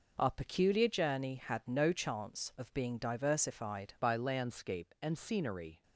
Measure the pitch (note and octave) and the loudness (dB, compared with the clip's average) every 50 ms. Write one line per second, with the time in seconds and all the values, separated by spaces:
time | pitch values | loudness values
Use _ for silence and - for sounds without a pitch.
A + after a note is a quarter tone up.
0 | _ _ _ - C#3 C3 - - B2+ - - - F#3 F#3+ G3+ G#3+ A#3 A#3 - - | _ _ _ 2 2 2 2 -2 -8 -4 2 4 4 4 6 4 2 2 4 2
1 | E3+ D3 C3+ C3+ C3+ C3 C3 B2+ - - A#2+ A2+ _ - B2 C#3 D3+ E3 F3+ - | 2 2 2 0 -2 -4 -6 -8 -4 -4 -4 -4 _ -2 2 4 4 4 4 2
2 | - D3+ A#2+ G#2+ G#2 - - - - - - - B2 - _ C#3 B2+ B2 A#2+ A2+ | -2 -2 -2 -2 -4 -6 -8 -8 -8 -8 -8 -10 -12 -6 _ -4 -2 -2 -2 -2
3 | - A#2 A#2+ A#2 C3+ C#3+ D3+ D3+ - C3 - - A#2 G#2 G#2 G2+ G2 - - _ | -2 -2 -2 0 2 2 4 2 2 -2 -2 -6 -6 -4 -4 -6 -8 -10 -4 _
4 | - A#2+ A#2 A2+ B2 C3+ C3 C3 B2 A#2+ - - - - F#2+ F2 E2 _ - _ | 2 2 2 2 0 0 0 0 -2 -2 -4 -6 -4 -4 -4 -4 -4 _ -12 _
5 | - D#3 E3 - - - A#3 G#3 D#3+ A#2+ F#2+ F2+ E2 D#2+ D#2+ _ _ _ _ | -2 -2 -2 -2 -2 -2 -2 0 0 0 -2 -4 -6 -10 -12 _ _ _ _